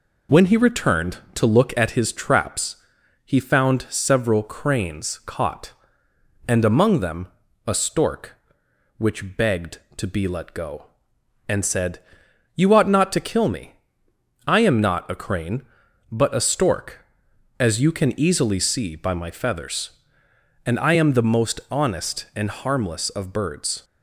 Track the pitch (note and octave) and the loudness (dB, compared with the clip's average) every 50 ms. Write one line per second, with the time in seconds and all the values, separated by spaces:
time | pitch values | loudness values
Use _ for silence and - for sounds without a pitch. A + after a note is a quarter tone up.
0 | _ _ _ _ _ - C3+ E3+ G3 F3 A3+ A3 B3 A#3+ A#3+ - - C3+ F#2+ - | _ _ _ _ _ 4 6 6 8 6 4 4 4 2 2 2 0 2 2 2
1 | E2+ F2+ - - - - - - - A#2 G#2+ A#2 B2+ - - A#2+ A2+ A2 - B2 | 0 -4 -8 -10 -18 -14 -4 0 2 6 6 6 4 4 0 -2 -2 0 0 -2
2 | A2+ - - - - - C#3 G#2 - - - - - - - _ _ _ _ _ | -2 -2 -6 -8 0 2 2 2 2 -2 -8 -8 -8 -8 -10 _ _ _ _ _
3 | _ _ _ _ _ - - B2+ - - D3+ C3+ C3 C3 C3 B2 - - - - | _ _ _ _ _ 0 0 0 2 2 2 2 4 2 2 0 -2 -6 -8 -6
4 | - - C#3 B2+ A#2+ A#2+ A2 G#2+ G#2+ - - - - D3 C#3 B2 F#2+ E2 D#2 D2+ | 0 2 2 2 2 2 0 0 0 -4 -14 -4 -2 0 0 0 -2 -4 -8 -10
5 | - - - - _ - - - B2+ E2+ - - - - - _ _ _ _ _ | -10 -10 -12 -12 _ -14 -6 -4 -4 -4 -4 -8 -18 -20 -20 _ _ _ _ _
6 | _ _ _ _ _ _ _ _ - - A#2+ A#2 A2 G#2+ G#2+ D3 G3 A3+ G3+ C3+ | _ _ _ _ _ _ _ _ -2 0 2 4 4 4 4 4 4 4 2 2
7 | F#2 E2 D#2 E2+ F#2 - _ _ _ _ _ _ _ - G2 - - - - E3 | 0 -4 -6 -8 -12 -14 _ _ _ _ _ _ _ -6 -4 -4 -4 -2 0 0
8 | D3 F#2+ - - - - - _ _ _ _ _ _ _ _ _ _ _ _ _ | 0 0 -2 -6 -16 -20 -20 _ _ _ _ _ _ _ _ _ _ _ _ _
9 | A2 G#2+ G#2 - G2+ F#2+ F#2+ - A#2 A2 G2 F2 E2+ D#2 - - _ _ _ - | -2 -2 -2 -4 -14 -12 -4 -2 -2 0 0 -2 -6 -12 -16 -20 _ _ _ -10
10 | - F2+ - G#2 G2 F2+ F2+ E2+ D#2 - _ - E2 D2 D2 - - _ _ _ | -10 -6 -4 -2 -2 -2 -4 -6 -10 -10 _ -10 -10 -10 -10 -14 -16 _ _ _
11 | _ _ _ _ _ _ _ _ _ - G#2 G2+ F#2+ - - G2 F2+ F2+ F2 - | _ _ _ _ _ _ _ _ _ -4 -4 -2 -2 -2 -2 -2 -2 -4 -6 -10
12 | _ _ - _ _ _ _ _ _ _ _ - F3+ F#3+ G#3+ G#3+ G3 F#3+ G3 G3 | _ _ -20 _ _ _ _ _ _ _ _ 0 4 6 6 6 6 6 4 2
13 | F#3+ - - E3+ - - - A3+ A3 D3+ F#2 C2+ B1 - _ _ _ _ _ _ | 2 2 0 -4 -4 -2 -2 0 0 0 -2 -4 -10 -18 _ _ _ _ _ _
14 | _ _ _ _ _ _ _ _ _ - E3 G#3+ A#3 G#3 C3+ A2 G#2+ G2 F2 E2+ | _ _ _ _ _ _ _ _ _ 0 2 2 4 4 4 4 2 2 0 -2
15 | - - F#2 - - - G2+ E2+ D#2+ E2+ G#2+ C#3 - _ _ _ _ _ _ _ | -4 -8 -10 -10 -6 -6 -6 -6 -4 -6 -8 -8 -8 _ _ _ _ _ _ _
16 | _ _ A2+ A2 C#3 C#3+ - A#2 - - - - F#3 E3+ - - - - - - | _ _ -2 0 0 0 0 -2 -2 -2 0 0 0 0 0 -2 -6 -18 -20 -20
17 | _ _ _ _ _ _ _ _ _ _ _ _ B2+ A#2 G#2 A2+ C3+ D#3+ E3 - | _ _ _ _ _ _ _ _ _ _ _ _ 0 0 2 2 0 0 2 2
18 | D#3+ C3 - - C#3+ F3 F3+ - C#3 G#2+ G2 F2+ - - - C3+ A2+ E2+ D#2 D#2 | 0 0 0 2 0 0 2 2 0 0 0 -2 -2 -2 -4 -4 -6 -8 -8 -6
19 | - F#2 F2+ E2+ E2+ E2+ - - - B2+ G2 D#2+ C2+ C2+ - - - - _ _ | -4 -4 -4 -4 -6 -10 -10 -6 -6 -4 -4 -6 -8 -10 -8 -10 -10 -10 _ _
20 | _ _ _ _ _ _ _ _ _ _ _ _ _ B2 A#2+ - - D3+ E3+ E3+ | _ _ _ _ _ _ _ _ _ _ _ _ _ -2 -2 0 2 2 2 4
21 | D#3 D3+ C3 B2 A2+ A2+ A2+ A#2 A#2 - - - - _ B2 C#3 D3+ B2+ F#2 D#2 | 4 4 4 2 2 4 2 2 0 -2 -4 -10 -10 _ -4 -2 -2 -2 -4 -6
22 | - - - - - _ _ G#2 G#2+ G2+ - - - B2+ C#3 C3+ G#2+ F2 D#2+ - | -8 -8 -8 -10 -12 _ _ -6 -6 -6 -6 -8 -6 -4 -2 -2 -2 -4 -6 -8
23 | - - - G2+ G2 F#2 F#2+ G#2+ G#2 E2 C#2+ - - - - - _ _ _ _ | -8 -8 -6 -8 -10 -6 -4 -4 -4 -4 -8 -8 -8 -8 -8 -8 _ _ _ _